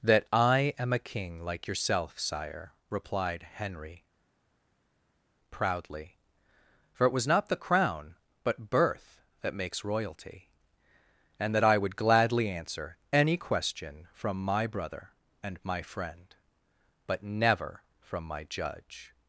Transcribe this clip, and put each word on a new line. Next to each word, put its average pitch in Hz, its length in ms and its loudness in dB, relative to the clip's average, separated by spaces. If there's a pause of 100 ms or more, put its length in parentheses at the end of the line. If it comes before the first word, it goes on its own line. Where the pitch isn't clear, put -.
"That 110 300 6
I 127 460 4
am 123 140 0
a 123 40 2
king 87 480 -8
like 85 220 -6
yourself, 92 500 -2
sire," 78 560 -8 (160)
replied 92 540 -4
Henry, 85 600 -10 (1500)
proudly, 87 680 -6 (760)
"for 123 120 2
it 127 60 4
was 123 160 0
not 147 220 2
the - 80 0
crown 85 580 0 (300)
but - 240 -2
birth - 520 0 (200)
that 104 120 -4
makes 92 300 -6
royalty, 104 680 -6 (880)
and 107 160 -2
that 110 120 6
I 110 120 8
would 98 200 0
gladly 113 520 6
answer 82 480 -8 (140)
any 147 240 4
question 82 760 -4
from 98 240 -4
my 98 300 0
brother 98 460 -6 (300)
and 95 200 -8
my 90 180 -2
friend, 87 540 -10 (720)
but 95 160 -2
never 104 580 0 (180)
from - 240 -8
my 76 200 -8
judge." - 720 -8 (140)